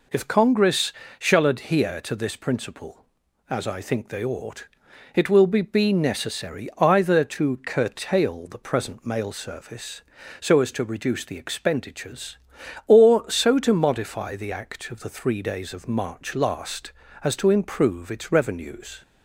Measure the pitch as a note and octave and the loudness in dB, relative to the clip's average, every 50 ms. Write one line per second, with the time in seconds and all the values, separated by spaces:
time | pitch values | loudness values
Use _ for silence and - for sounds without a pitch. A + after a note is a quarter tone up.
0 | _ _ - C3+ - - - G3+ A3 B3+ B3+ G#3+ G3+ F#3 - - - - - - | _ _ -6 -6 -4 0 2 4 4 4 4 4 4 2 2 0 -4 -4 -6 -14
1 | - - - _ - - F#3+ E3+ D3+ C#3+ C3 A2 - - E3 D#3 G#2+ F2+ F2 E2 | -20 -20 -18 _ 0 4 4 4 4 4 0 0 -2 0 0 0 0 0 -4 -10
2 | - - B2 G2+ A2+ G2+ - - - C#3+ B2+ A2 - - F2 - - - - _ | -8 -8 -6 -4 -4 -6 -6 -6 -2 -2 -2 -2 -4 -12 -14 -14 -16 -16 -16 _
3 | _ _ _ _ _ _ _ _ _ _ C3 A2 G2 A2+ F#2+ F#2 F#2 - C3 A2 | _ _ _ _ _ _ _ _ _ _ -6 -6 -4 -6 -8 -8 -4 -4 -4 -4
4 | - - - - A2 B2+ B2 D#2 - A2 - - - _ _ _ _ _ - - | -4 -8 -8 -6 -4 -6 -6 -6 -8 -12 -12 -14 -20 _ _ _ _ _ -20 -20
5 | - - - F3+ F3 - G3+ G3 F#3+ F3+ G3+ G#3+ F3+ - - G#3 G#3 G#3 G3+ F3+ | -20 -2 0 0 2 6 6 6 6 6 4 0 -2 0 0 2 2 4 2 2
6 | D#3 C3+ - - - A2 - - - E2+ E2 F#2+ A2+ - - - E3+ D#3 F#3 G3+ | 2 2 0 -2 -6 -8 -8 -8 -10 -10 -12 -12 -12 -14 0 2 4 6 6 4
7 | F#3 F3 F3 E3 C#3+ - - - D#3 C#3+ B2+ B2 - - - C#3+ A#2+ G2+ - - | 4 4 4 2 2 0 -2 -2 -2 -2 -2 -4 -6 -4 -2 -2 -2 -2 -4 -8
8 | - - - G3 E3 G2+ E2+ E2+ E2+ F2 - - _ - - B2+ - - F2+ - | -4 0 2 2 2 0 -2 -8 -14 -14 -16 -16 _ -2 -2 -2 -2 -2 -12 -12
9 | _ A#2+ A2+ A2+ G#2 G2+ G2+ - - - D#2+ E2 - - A#2+ A2+ - - - - | _ -6 -4 -4 -6 -6 -10 -12 -12 -12 -14 -14 -14 -16 -16 -14 -14 -16 -16 -18
10 | _ _ _ - - - - - - - F3 C#3+ C3 - - - B2 G#2+ A2+ A2 | _ _ _ -20 -20 -20 -18 -14 2 4 6 6 6 2 -2 -6 -4 -4 -6 -4
11 | - C3 A2 - - - F#2+ E2+ - - - - _ E3+ E3 B2+ - - F2 - | -2 -2 -2 -2 -6 -12 -12 -12 -10 -10 -12 -2 _ -2 -2 -2 -6 -8 -16 -14
12 | - - B2+ - - - - _ _ _ _ - - - - - _ - A3 A3+ | -16 -16 -14 -14 -16 -16 -16 _ _ _ _ -20 -18 -18 -18 -16 _ 8 8 10
13 | A3+ A3+ A#3 A3 - - - - - A#3 B3+ C#4 - A#3+ G#3+ E3+ D#3+ D3 B2+ A#2 | 10 8 6 4 0 -2 -4 0 2 2 2 2 2 2 2 4 2 2 0 -2
14 | G#2 - - A2 G2 F#2+ G2+ G2 G#2+ G2+ F#2 F#2 B2+ _ - - - - A#2+ A2 | -6 -8 -8 -10 -8 -8 -8 -8 -8 -8 -8 -8 -10 _ -14 -14 -12 -14 -14 -12
15 | - G2+ - - - C3 A2+ G2+ G2 G#2 G2+ F#2+ F#2 - - A2 - A#2+ A2+ A2+ | -12 -14 -14 -4 -2 -2 -2 -2 -4 -6 -6 -6 -8 -10 -12 -12 -6 -4 -4 -2
16 | G2+ E2+ E2 - - - - C3+ C#3 A2+ F2 - - - - - - - - _ | -4 -4 -10 -12 -14 -8 -2 -2 -2 -2 -2 -6 -8 -12 -12 -12 -12 -16 -20 _
17 | - - - - - D3+ - - - G3 G3+ G#3 G3 - - - D#3+ A#2 F2+ F2 | -20 -20 -20 -4 -4 -4 -2 2 2 4 4 4 0 -4 0 0 0 0 0 -2
18 | E2+ - A2+ - - - D#3+ D#3+ B2+ - F#2 E2+ D#2 C#2+ C#2 - - - - - | -10 -12 -12 -12 -4 2 2 2 2 0 -6 -8 -10 -12 -14 -14 -16 -18 -18 -18
19 | _ _ _ _ | _ _ _ _